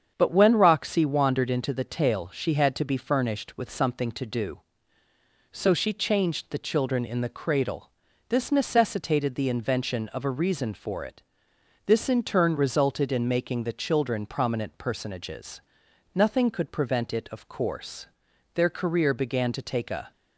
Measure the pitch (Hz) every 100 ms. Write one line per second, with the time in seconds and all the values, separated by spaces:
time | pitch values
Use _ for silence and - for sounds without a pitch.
0 | _ _ 160 175 214 226 185 156 - -
1 | 151 143 135 131 123 123 131 127 127 -
2 | 139 104 90 - - 147 143 - 139 131
3 | - 143 120 107 - - - - 131 -
4 | 120 - 117 120 98 - _ _ _ _
5 | _ _ _ _ _ - 196 175 214 208
6 | - 208 185 156 - - - 156 131 127
7 | 117 123 120 - - 147 120 82 _ _
8 | _ _ _ 254 - 285 262 233 226 190
9 | - 151 139 127 135 120 110 127 - 117
10 | 110 127 135 127 180 170 113 101 110 90
11 | 67 - _ _ _ _ _ _ - 220
12 | - 247 240 196 170 147 139 151 139 -
13 | 139 127 120 123 - 120 113 - - 156
14 | 127 110 104 - 123 113 107 _ 127 110
15 | 110 92 - 78 - - _ _ _ _
16 | _ 185 214 262 240 - 160 - 131 123
17 | 117 113 - 110 - - 113 71 - -
18 | - _ _ _ _ - 170 - 170 175
19 | 151 123 127 127 123 120 - 127 - 80
20 | - _ _